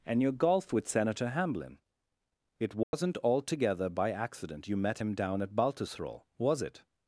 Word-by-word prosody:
"And 115 +1 +1
your 135 +1 +5
golf 175 +6 +3
with 110 - +2
Senator 110 +2 +1
Hamblin? 135 - -2 0.8
It 110 -3 -2
wasn't 155 +12 -1
altogether 120 - +2
by 90 - 0
accident 75 +1 -6
you 105 - -1
met 100 +2 0
him 105 -2 -2
down 100 -1 -1
at 100 +2 -5
Baltusrol, 135 0 -1
was - - +2
it?" - - -9
110 Hz, 160 wpm, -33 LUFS, 100-135 Hz, 0.8 s, your